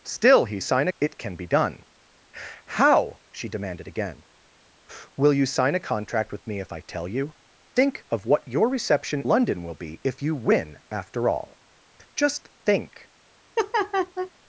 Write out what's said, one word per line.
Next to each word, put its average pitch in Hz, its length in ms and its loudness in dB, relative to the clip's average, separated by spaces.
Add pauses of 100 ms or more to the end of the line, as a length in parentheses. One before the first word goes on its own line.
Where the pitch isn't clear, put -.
"Still," 233 420 6
he 101 140 -6
sign, 135 300 0 (100)
"it - 200 -2
can 95 160 -6
be 87 100 -8
done." 117 380 0 (800)
"How?" 202 560 2 (100)
she - 180 -10
demanded 95 380 -8
again. 92 360 -6 (920)
"Will 143 160 4
you 139 140 4
sign 131 300 0
a 180 40 -2
contract 110 520 -2
with - 160 -10
me 104 120 -6
if 92 140 -8
I 82 80 -10
tell 87 260 -8
you?... 135 280 -6 (400)
Think 269 340 2
of 110 160 -2
what 131 220 2
your 147 200 2
reception 156 580 0
London 131 400 2
will 82 100 -8
be 80 300 -10
if 131 180 -2
you 151 140 -2
win 110 420 0 (140)
after 107 400 -2
all! - 320 -8 (520)
Just - 360 -4 (160)
think!" 175 420 -2 (1400)